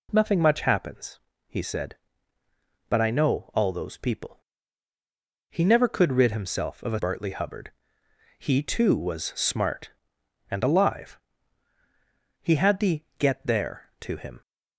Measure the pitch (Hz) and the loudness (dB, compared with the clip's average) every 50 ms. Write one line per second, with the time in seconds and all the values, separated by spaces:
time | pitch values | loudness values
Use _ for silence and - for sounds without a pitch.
0 | _ - - 214 214 - 202 175 160 156 151 - - 131 110 95 - 73 - - | _ 2 2 2 2 4 2 4 4 4 4 4 0 0 0 0 -2 -10 -14 -14
1 | - - - _ _ _ _ _ _ _ - 101 85 - - 87 71 - - _ | -16 -18 -18 _ _ _ _ _ _ _ -6 -6 -6 -4 -6 -6 -6 -8 -12 _
2 | _ _ _ _ _ _ _ _ _ _ _ _ _ _ _ _ _ _ - 110 | _ _ _ _ _ _ _ _ _ _ _ _ _ _ _ _ _ _ 0 2
3 | 113 113 113 143 156 139 98 78 - - _ 110 104 95 87 87 80 76 - - | 2 2 2 2 2 2 0 -2 -4 -2 _ 0 0 2 0 -4 -6 -8 -10 -6
4 | - 127 113 _ - - - _ _ _ _ _ _ _ _ _ _ _ _ _ | -4 -4 -4 _ -8 -14 -14 _ _ _ _ _ _ _ _ _ _ _ _ _
5 | _ _ _ _ _ _ _ _ _ _ - - 165 185 226 240 247 233 - - | _ _ _ _ _ _ _ _ _ _ -4 0 4 4 4 4 4 0 4 2
6 | 185 151 131 127 127 117 107 110 98 - - - 82 76 - - - 120 110 107 | 2 4 6 4 4 4 2 -2 -6 -4 -4 -4 -4 -4 -6 -6 -4 -4 -2 0
7 | 90 90 92 - 98 95 - - 85 - - 52 - - _ _ _ _ _ _ | -2 -2 -4 -4 -6 -8 -4 -6 -6 -6 -6 -14 -14 -16 _ _ _ _ _ _
8 | _ _ _ _ _ _ _ _ - - 131 135 147 - - - 233 220 127 78 | _ _ _ _ _ _ _ _ -2 0 0 0 0 -2 0 2 2 2 2 2
9 | 87 90 80 80 - - - - - - - 113 101 85 - - - - _ _ | 0 -4 -4 -4 -8 -8 -4 -2 -2 -2 0 0 -2 -2 -2 -6 -14 -20 _ _
10 | _ _ _ _ _ _ _ _ _ _ 104 98 107 135 160 185 202 139 - - | _ _ _ _ _ _ _ _ _ _ -4 -2 0 2 2 4 2 2 -2 -4
11 | - - - _ _ _ _ _ _ _ _ _ _ _ _ _ _ _ _ _ | -16 -18 -20 _ _ _ _ _ _ _ _ _ _ _ _ _ _ _ _ _
12 | _ _ _ _ _ _ _ _ _ - 165 135 170 202 202 196 214 190 165 151 | _ _ _ _ _ _ _ _ _ 0 2 2 2 0 0 0 -2 -4 -4 -6
13 | _ _ _ _ - 139 131 _ _ - 113 107 85 57 50 - - _ _ _ | _ _ _ _ 0 0 0 _ _ -2 0 0 -2 -4 -8 -14 -20 _ _ _
14 | - - 85 69 - 67 60 58 _ _ _ _ _ _ _ | -8 -8 -8 -8 -8 -14 -14 -16 _ _ _ _ _ _ _